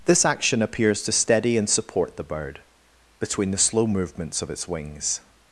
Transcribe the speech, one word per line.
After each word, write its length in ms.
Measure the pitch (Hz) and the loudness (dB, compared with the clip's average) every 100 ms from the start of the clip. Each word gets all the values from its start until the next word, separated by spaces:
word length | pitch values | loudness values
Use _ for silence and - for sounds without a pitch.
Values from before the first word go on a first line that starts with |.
This 200 | - 175 | 4 4
action 380 | 160 139 - 120 | 4 2 0 2
appears 400 | 107 - 110 104 | 0 2 2 2
to 80 | - | 0
steady 460 | - - 113 120 117 | 0 4 4 4 2
and 120 | 104 | 2
support 480 | - - 95 85 - | 0 0 -2 -2 -4
the 60 | |
bird, 400 | 78 78 71 71 - _ _ _ _ _ | -8 -8 -8 -12 -20 _ _ _ _ _
between 320 | 107 - 95 | -6 -2 -2
the 80 | 95 | 0
slow 280 | - 110 113 | 2 2 2
movements 560 | 98 90 - 80 - | 0 -2 -6 -8 -6
of 80 | 73 | -8
its 180 | 73 - | -8 -6
wings. 520 | 82 73 73 - - - _ _ | -6 -8 -8 -6 -6 -10 _ _